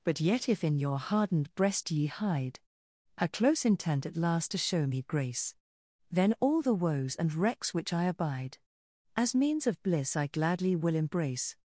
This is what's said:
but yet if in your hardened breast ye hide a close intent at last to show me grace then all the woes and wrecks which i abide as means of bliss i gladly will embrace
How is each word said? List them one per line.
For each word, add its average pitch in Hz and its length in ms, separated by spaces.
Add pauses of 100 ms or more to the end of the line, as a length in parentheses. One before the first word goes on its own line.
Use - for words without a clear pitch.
but 160 160
yet 190 300
if 214 140
in 151 160
your 139 180
hardened 180 560
breast 196 380
ye 151 160
hide 143 520 (580)
a 170 100
close 269 380
intent 160 420
at 160 80
last 170 360
to - 60
show 160 280
me 131 160
grace 131 540 (540)
then 190 300
all 302 220
the 247 140
woes 147 400
and 160 180
wrecks 196 400
which 165 180
i 175 140
abide 143 540 (540)
as 240 220
means 294 320
of 190 160
bliss 160 320
i 147 120
gladly 175 460
will 165 220
embrace 151 600 (160)